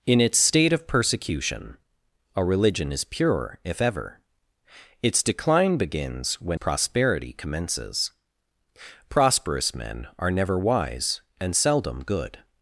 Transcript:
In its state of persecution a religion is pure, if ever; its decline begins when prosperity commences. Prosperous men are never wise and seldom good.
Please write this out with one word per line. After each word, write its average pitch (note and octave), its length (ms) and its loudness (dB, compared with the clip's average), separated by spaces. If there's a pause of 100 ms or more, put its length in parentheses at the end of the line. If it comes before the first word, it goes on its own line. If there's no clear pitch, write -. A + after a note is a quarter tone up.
In B2 120 6
its A#2 200 4
state D#3+ 340 4
of D#3+ 140 -2
persecution - 880 -2 (580)
a G2 80 0
religion F#2 480 2
is C#2 120 -4
pure, G#2 600 -2
if F2 200 -4
ever; F#2 360 -4 (840)
its A#2 180 2
decline E3 560 2
begins C#2 640 -4
when E2+ 180 -2
prosperity D#2 800 -2
commences. D2 760 -6 (1000)
Prosperous G#2 680 0
men A1+ 320 -8 (100)
are F2+ 140 0
never F#2 260 2
wise F#2 640 -2 (180)
and F#2 160 -2
seldom C#2+ 480 0
good. F#2 360 -4 (220)